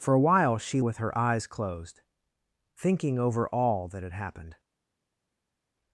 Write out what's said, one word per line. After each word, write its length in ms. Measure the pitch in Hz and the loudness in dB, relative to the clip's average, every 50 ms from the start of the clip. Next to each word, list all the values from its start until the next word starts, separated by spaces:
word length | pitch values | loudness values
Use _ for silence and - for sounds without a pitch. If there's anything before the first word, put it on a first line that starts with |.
For 140 | - 139 135 | 2 4 4
a 40 | 131 | 4
while 380 | 135 160 180 190 165 131 113 | 6 6 6 4 4 4 2
she 240 | 110 - - - 135 | 0 -2 -2 -2 0
with 200 | 123 117 113 - | 0 0 -2 -2
her 120 | 113 104 - 113 | -4 -2 -2 0
eyes 300 | 120 120 117 113 - - | 0 2 0 0 -2 -6
closed, 520 | - - 107 95 87 85 82 82 - _ _ _ _ _ _ _ _ _ _ _ _ _ _ _ _ | -8 -6 -6 -6 -6 -8 -10 -14 -18 _ _ _ _ _ _ _ _ _ _ _ _ _ _ _ _
thinking 420 | - - 180 190 170 - 147 131 123 | -4 0 0 0 2 0 0 0 2
over 300 | 123 123 110 117 117 - | 0 2 2 0 -2 0
all 400 | - 123 123 120 107 95 90 87 | 0 0 2 2 0 0 -4 -8
that 160 | 98 95 90 | -8 -10 -10
had 80 | 90 | -8
happened. 420 | 87 98 104 92 - 82 80 82 - _ _ _ _ _ _ _ _ _ _ _ _ _ _ _ _ _ _ _ _ _ _ _ _ _ _ _ | -8 -8 -8 -8 -10 -12 -16 -16 -18 _ _ _ _ _ _ _ _ _ _ _ _ _ _ _ _ _ _ _ _ _ _ _ _ _ _ _